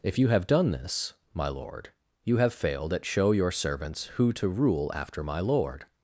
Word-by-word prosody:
If - - -3
you 130 0 +5
have 100 -5 +3
done - - +4
this, 65 - -2 0.2
my 70 - -3
lord, 70 -1 -9 0.3
you 120 +1 +2
have 120 -1 +4
failed 70 -11 -3
at - - -3
show 100 +1 +3
your 95 -4 +2
servants 75 -3 -2
who 120 -1 +3
to 105 - -2
rule 90 - +1
after 75 - -7
my 75 +2 -5
lord." 95 - -1
90 Hz, 200 wpm, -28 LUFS, 75-120 Hz, 0.3 s, you